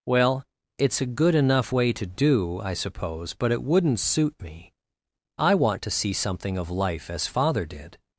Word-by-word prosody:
Well, 125 +2 +3 0.3
it's 140 -2 +2
a 135 - -1
good 155 +8 +2
enough 135 -4 +3
way 120 -2 +2
to 105 - -6
do, 95 - +1
I 95 -2 -4
suppose, 80 -1 -6
but 120 -1 0
it 120 - 0
wouldn't 155 - +2
suit 150 +9 +2
me. 85 0 -15 0.6
I - - +4
want - - +1
to - - -5
see 100 -2 0
something 95 -1 -3
of 90 -1 -6
life 90 -3 -3
as - - -2
father - - 0
did." - - -16
120 Hz, 185 wpm, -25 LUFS, 90-135 Hz, 0.6 s, I